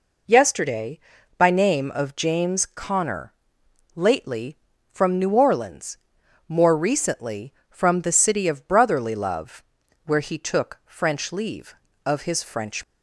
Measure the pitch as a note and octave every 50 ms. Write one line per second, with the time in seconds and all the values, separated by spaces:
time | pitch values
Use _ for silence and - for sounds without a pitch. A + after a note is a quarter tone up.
0 | _ _ _ _ _ - G#3+ B3 C#4+ - - - D#3+ C#3 A#2 A2 A2 A#2 D3+ _
1 | _ _ _ _ _ _ _ _ F3+ F3+ F3+ F#3 G3+ G3+ E3+ C#3 C3+ C#3 - C3+
2 | C#3+ C#3 - - - D#3+ D#3+ E3+ F3 F3 F#3 F#3+ - - _ - - - G3 F#3+
3 | E3+ C#3 G2 E2+ B1+ - _ _ _ _ _ _ _ _ _ _ _ _ _ E3+
4 | E3+ G#3+ C4+ - _ - B2 A2+ A#2 C3 - _ _ _ _ _ _ _ _ -
5 | F#3+ F#3 F3+ F#3 F#3+ F#3+ G3+ A#3 C#4 C4+ F#3+ B2+ A2 F#2+ D2+ C2+ - - - _
6 | _ _ _ _ _ _ _ _ _ _ D#3+ E3 E3+ E3+ E3 D3+ E3 G#3 C#4 -
7 | - - C3+ _ A#2 A#2 G#2+ G2+ A2 C3+ _ _ _ _ _ - - F3+ F3 F3+
8 | E3 F3 E3 - - G#3+ G#3 G#3 F#3+ E3+ D3 C#3 _ _ F3+ G#3+ B3 G#3+ E3+ C3+
9 | A#2 A2+ A2 G#2 G2+ F#2+ F2 D#2+ D#2+ - - - _ _ _ _ _ _ _ _
10 | _ - D3+ D3+ C#3+ - E3 D3+ - - - D#3+ A#2+ _ - _ _ _ - -
11 | F3+ D#3+ D3 C#3+ - - F3 F#3+ A3+ G3+ A#2 E2 - - - _ _ _ _ _
12 | _ C#3 D3 C#3+ - F3+ E3+ - - - - A#2 A2 G#2+ - - - _ _ _